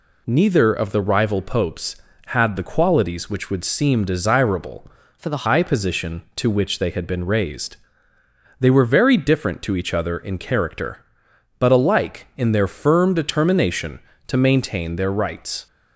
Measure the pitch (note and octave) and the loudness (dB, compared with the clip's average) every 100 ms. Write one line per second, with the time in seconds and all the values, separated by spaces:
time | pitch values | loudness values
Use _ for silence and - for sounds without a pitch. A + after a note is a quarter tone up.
0 | _ _ - B2+ G#3 F3 A2 - G#2 G#2 | _ _ -2 2 4 4 4 2 -2 -2
1 | G2 G2 G#2+ G2 - A#2+ F2 - - - | 0 0 2 -2 -2 -2 -2 -4 -8 -10
2 | - _ - B2 A2+ G2 F#2 - F3+ D#3+ | -20 _ -4 0 0 0 -4 0 2 2
3 | F2 E2+ - G2+ - F#2+ - - D3 A#2+ | 0 -4 -6 -8 -4 -4 -4 0 2 2
4 | F#2+ F2+ G2+ B2+ A#2+ F#2 D2 A1 - _ | 0 0 0 2 2 0 -6 -14 -20 _
5 | _ _ D#3+ C#3+ A2+ C#3 F3 A#2 G2 - | _ _ -8 -4 0 0 2 0 -2 -4
6 | E2 E2 - - A#2+ G#2 F#2+ - F2+ F#2+ | -6 -10 -10 -4 0 0 -2 -2 -4 -4
7 | E2+ F2+ F2+ A2 E2+ B1 - - _ _ | -4 -4 -2 -2 -2 -6 -12 -12 _ _
8 | _ _ _ _ _ _ B2+ C3+ A#2+ C#3+ | _ _ _ _ _ _ 4 6 4 4
9 | B3+ A#3 C#3+ D#3 - - - F#2+ - F2 | 4 4 2 0 0 -6 -4 -4 -2 -4
10 | E2+ E2+ G#2 F#2 - A#2+ E2 - C2 - | -2 -6 -6 -8 -2 -2 -2 -6 -10 -10
11 | _ _ _ _ _ _ B2 B2+ C#3 G#3 | _ _ _ _ _ _ 4 4 4 0
12 | E2+ - - - A#2 G#2+ G2 - C#3+ E3+ | -2 -10 -20 -2 0 2 0 0 2 4
13 | F#3 E3+ D3+ - E3 F#3 G2 - D#2+ C2 | 4 0 -2 0 2 2 0 -2 -10 -14
14 | _ _ - B2+ C3 C3+ - G2 E2 E2+ | _ _ -4 2 4 2 0 -6 -4 -4
15 | F#2+ G2+ F#2 E2+ - - - _ _ | -2 -2 -4 -6 -10 -12 -12 _ _